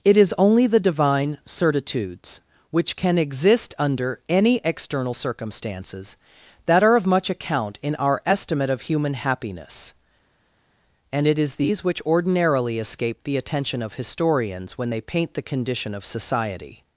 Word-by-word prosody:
It 200 Hz, +1 st, +7 dB
is 205 Hz, -3 st, +7 dB
only 220 Hz, +6 st, +6 dB
the 230 Hz, -2 st, +5 dB
divine 150 Hz, -6 st, +1 dB
certitudes, 135 Hz, -, -2 dB, 0.3 s
which 170 Hz, +2 st, 0 dB
can 180 Hz, -1 st, +1 dB
exist 165 Hz, -, +2 dB
under 130 Hz, -3 st, -1 dB
any 220 Hz, +8 st, +5 dB
external 140 Hz, -6 st, -3 dB
circumstances, 105 Hz, -5 st, -8 dB, 0.5 s
that 175 Hz, +4 st, +6 dB
are 225 Hz, +2 st, +8 dB
of 190 Hz, -6 st, +2 dB
much 185 Hz, 0 st, +3 dB
account 130 Hz, -, -4 dB
in 145 Hz, +1 st, -3 dB
our 140 Hz, -1 st, +1 dB
estimate 160 Hz, -8 st, 0 dB
of 130 Hz, -2 st, -1 dB
human 150 Hz, -3 st, -1 dB
happiness, 115 Hz, -, -6 dB, 1.1 s
and 145 Hz, +2 st, 0 dB
it 150 Hz, 0 st, +3 dB
is 150 Hz, -3 st, 0 dB
these 145 Hz, +9 st, -1 dB
which 180 Hz, -1 st, -2 dB
ordinarily 160 Hz, -8 st, +2 dB
escape 115 Hz, +1 st, -4 dB
the 140 Hz, -2 st, -2 dB
attention 140 Hz, -1 st, -3 dB
of 110 Hz, -2 st, -7 dB
historians 120 Hz, -, -2 dB
when 125 Hz, -1 st, -4 dB
they 110 Hz, -1 st, -4 dB
paint 170 Hz, +7 st, -3 dB
the -, -, -6 dB
condition 125 Hz, -6 st, -4 dB
of 100 Hz, 0 st, -10 dB
society. 110 Hz, -3 st, -5 dB
140 Hz, 150 wpm, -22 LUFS, 120-170 Hz, 1.1 s, are